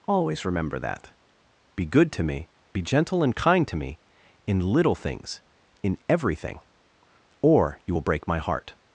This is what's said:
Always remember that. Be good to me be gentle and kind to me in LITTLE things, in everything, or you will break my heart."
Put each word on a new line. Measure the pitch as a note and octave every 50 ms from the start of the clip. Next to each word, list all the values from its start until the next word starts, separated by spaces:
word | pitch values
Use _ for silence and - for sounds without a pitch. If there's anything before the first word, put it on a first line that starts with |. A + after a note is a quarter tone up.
| _
Always | - G2+ F#2+ E2+ D#2 D#2 - -
remember | F#2 F2+ E2+ D#2+ D2+ C2+ C2
that. | B1+ A1+ G1+ - - - _ _ _ _ _ _ _ _ _ _ _ _ _
Be | - F2+
good | D2+ - C#3 E3+ D#3+ -
to | - E2
me | D#2 C#2+ C#2+ E2+ _ _ _ _ _ _
be | F#2+
gentle | E2+ - B2+ C#3+ E3 - F#3 F3+ D#3+
and | B2+ A2
kind | - - D#3+ F3+ F#3 D3
to | - -
me | D#2+ C#2 C2+ D2+ _ _ _ _ _ _ _ _ _ _
in | - G2+ F#2+
LITTLE | F2 F#2 A2 D#3+ E3+ D3 F#2
things, | - - D#2+ B1+ G1+ - - - - _ _ _ _ _ _ _ _ -
in | G2 F2+ - _ -
everything, | D3+ F3 D3 G2+ D#2 - - - - - _ _ _ _ _ _ _ _ _ _ _ _ _ _ _ _
or | - D#3 D#3+ A#2+ E2+ C#2+ D2 - _
you | -
will | F2 E2
break | D2 - D#2+ D2+ -
my | - E2+ D#2+
heart." | D2+ - D#2 B1+ _ - - _ _ _